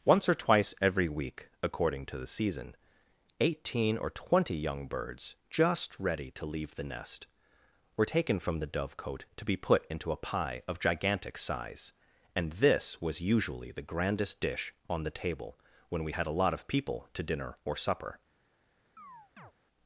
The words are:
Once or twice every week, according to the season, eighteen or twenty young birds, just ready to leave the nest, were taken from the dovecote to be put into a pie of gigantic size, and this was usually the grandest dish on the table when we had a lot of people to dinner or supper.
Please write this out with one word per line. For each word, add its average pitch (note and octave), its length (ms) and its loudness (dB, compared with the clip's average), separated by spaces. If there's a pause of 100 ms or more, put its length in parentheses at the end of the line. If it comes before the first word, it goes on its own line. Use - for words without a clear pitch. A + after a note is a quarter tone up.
Once F3 240 6
or F3+ 60 4
twice G#2 480 4
every F#2 260 4
week, D2+ 420 -6 (120)
according C#2+ 460 0
to D2 100 -8
the B1+ 100 -6
season, C#2+ 460 -2 (680)
eighteen A#2 560 2
or - 120 -2
twenty - 460 2
young C#2+ 320 -2
birds, B1 480 -8 (160)
just - 480 0
ready D#2+ 320 -2
to - 160 -8
leave D2+ 300 -4
the D2 80 -4
nest, B1 420 -8 (720)
were G#2+ 80 4
taken A2+ 360 2
from E2 220 0
the D2+ 60 -2
dovecote C#2+ 580 -6 (140)
to - 80 -6
be G2 100 2
put - 340 4
into E2 220 -2
a D#2 40 0
pie C#2 520 -4
of E2 120 -6
gigantic F#2 580 0
size, A#1+ 560 -4 (420)
and E2+ 180 0
this G#2+ 460 4
was D#2+ 220 -2
usually D#2+ 500 0
the C#2+ 100 -8
grandest F#2+ 600 -2
dish - 320 -2 (160)
on D#2+ 140 0
the D2+ 60 -2
table D2+ 480 -6 (300)
when E2 160 -2
we D#2 80 -2
had D#2+ 160 -2
a D#2 140 0
lot F2+ 140 4
of - 120 -8
people D2 480 -2
to - 80 -4
dinner D2 420 -2
or D2 120 0
supper. - 420 -2 (1700)